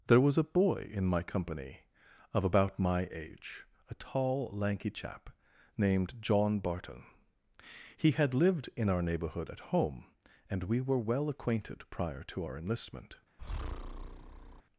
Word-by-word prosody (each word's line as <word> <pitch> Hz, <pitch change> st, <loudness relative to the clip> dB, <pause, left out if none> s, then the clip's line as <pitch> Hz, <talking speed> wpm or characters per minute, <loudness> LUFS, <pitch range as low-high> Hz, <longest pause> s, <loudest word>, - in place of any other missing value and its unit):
There 120 Hz, +1 st, +10 dB
was 140 Hz, +1 st, +5 dB
a 160 Hz, -, +6 dB
boy 180 Hz, -, +2 dB
in 100 Hz, -3 st, -1 dB
my 90 Hz, -2 st, +2 dB
company 80 Hz, -8 st, -6 dB, 0.5 s
of -, -, +2 dB
about 95 Hz, +1 st, +4 dB
my 90 Hz, -1 st, +2 dB
age; 80 Hz, -1 st, -11 dB, 0.2 s
a -, -, -10 dB
tall, 130 Hz, -1 st, -1 dB
lanky 100 Hz, -1 st, -2 dB
chap, -, -, -10 dB, 0.5 s
named 95 Hz, +2 st, +2 dB
John 105 Hz, -1 st, +3 dB
Barton. 90 Hz, -2 st, -6 dB, 0.9 s
He 160 Hz, -, +5 dB
had 145 Hz, -3 st, +3 dB
lived 165 Hz, +1 st, +3 dB
in 110 Hz, -4 st, +1 dB
our 90 Hz, -2 st, +2 dB
neighborhood 85 Hz, -1 st, -3 dB
at -, -, -15 dB
home, 65 Hz, -5 st, 0 dB, 0.4 s
and 95 Hz, -2 st, -3 dB
we 115 Hz, +7 st, +1 dB
were 135 Hz, 0 st, +1 dB
well 125 Hz, +6 st, 0 dB
acquainted 120 Hz, -6 st, -3 dB
prior -, -, -5 dB
to -, -, -6 dB
our 65 Hz, -, -7 dB
enlistment. 110 Hz, +9 st, -6 dB
105 Hz, 140 wpm, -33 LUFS, 90-130 Hz, 0.9 s, There